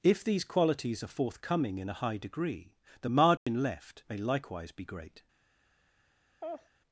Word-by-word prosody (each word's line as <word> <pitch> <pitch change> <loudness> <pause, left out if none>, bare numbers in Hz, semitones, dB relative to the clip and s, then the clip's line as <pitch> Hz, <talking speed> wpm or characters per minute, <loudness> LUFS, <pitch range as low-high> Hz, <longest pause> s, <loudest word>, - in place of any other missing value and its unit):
If 190 +2 +6
these 205 -5 +1
qualities 145 - +2
are - - -11
forthcoming 135 - -1
in 95 0 -6
a 100 - -7
high 115 -4 -1
degree, 115 - -5 0.3
the 125 - -3
margin 135 -3 +6
left 135 - -5
may 105 - -6
likewise 130 +7 -3
be - - -12
great. - - -13
135 Hz, 140 wpm, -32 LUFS, 115-170 Hz, 0.3 s, If